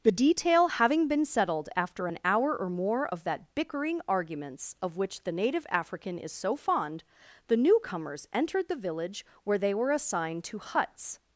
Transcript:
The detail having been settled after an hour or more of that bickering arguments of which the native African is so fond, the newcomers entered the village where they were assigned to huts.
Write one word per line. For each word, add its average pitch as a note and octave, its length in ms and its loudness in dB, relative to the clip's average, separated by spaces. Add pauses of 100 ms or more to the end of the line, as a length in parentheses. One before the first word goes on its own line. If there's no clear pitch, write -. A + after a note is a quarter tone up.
The A3+ 80 6
detail E4+ 560 4
having D4 400 4
been D4 180 2
settled E3+ 500 0
after F3+ 320 -2
an E3+ 180 -6
hour A#3 320 2
or F#3 140 -4
more G3+ 400 -2
of F3 160 -6
that - 320 -6
bickering D#4 520 -2
arguments D#3 760 -4
of F3 160 -4
which F#3+ 240 -4
the F3 100 -4
native B3+ 380 0
African F3+ 480 -4
is - 140 -8
so G#3 220 -2
fond, E3+ 480 -2 (440)
the A3+ 100 4
newcomers F#3+ 760 2
entered E4 380 0
the F4+ 60 -2
village F3+ 500 -6 (180)
where G#3 140 0
they G3 160 2
were A#3+ 180 0
assigned E3+ 540 -2
to G#3+ 140 -8
huts. - 600 -4 (160)